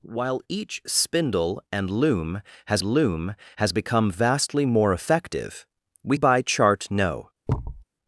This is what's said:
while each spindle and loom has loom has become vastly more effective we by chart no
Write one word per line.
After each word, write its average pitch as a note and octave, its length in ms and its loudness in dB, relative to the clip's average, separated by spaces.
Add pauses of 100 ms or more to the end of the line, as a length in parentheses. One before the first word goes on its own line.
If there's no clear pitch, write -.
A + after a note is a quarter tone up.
while B2 460 -4
each G3+ 380 -8
spindle G2 720 0 (100)
and G2 180 -4
loom G2+ 520 0 (240)
has G#2+ 180 0
loom G2+ 520 0 (200)
has G#2 160 0
become A2 400 0
vastly B2+ 560 0
more A2 260 4
effective E2+ 720 -2 (380)
we C3 140 0
by C3+ 280 4
chart G#2 500 2
no F#2 380 0 (800)